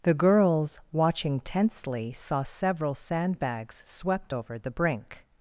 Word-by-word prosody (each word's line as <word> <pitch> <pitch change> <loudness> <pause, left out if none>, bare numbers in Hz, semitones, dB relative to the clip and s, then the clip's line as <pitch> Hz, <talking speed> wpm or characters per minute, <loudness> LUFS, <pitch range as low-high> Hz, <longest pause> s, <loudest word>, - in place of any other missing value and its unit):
The 170 - +6
girls, 175 -4 +5
watching 160 -4 +2
tensely, 130 - -1
saw 135 +2 -2
several 155 -2 -1
sandbags 140 -9 -3
swept 190 -3 -3
over 115 -2 -6
the 130 +4 -7
brink. 155 -6 -2
155 Hz, 120 wpm, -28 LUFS, 130-180 Hz, -, The